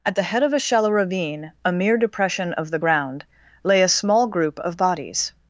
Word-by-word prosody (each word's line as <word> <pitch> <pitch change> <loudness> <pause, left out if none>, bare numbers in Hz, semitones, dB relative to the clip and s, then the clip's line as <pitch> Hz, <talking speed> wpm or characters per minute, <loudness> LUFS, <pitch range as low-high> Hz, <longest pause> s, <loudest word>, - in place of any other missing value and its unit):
At 200 -1 -2
the 200 - +1
head 230 +10 -1
of 295 0 +1
a 290 - +2
shallow 220 -5 +2
ravine, 175 -6 -2
a 180 - +2
mere 205 +6 +2
depression 195 -6 -1
of 160 0 -6
the 160 - -2
ground, 145 -4 -1 0.4
lay 195 +1 +4
a 185 - +4
small 210 +6 +4
group 165 -9 -3
of 175 0 -5
bodies. 180 -6 -1
185 Hz, 205 wpm, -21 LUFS, 160-210 Hz, 0.4 s, lay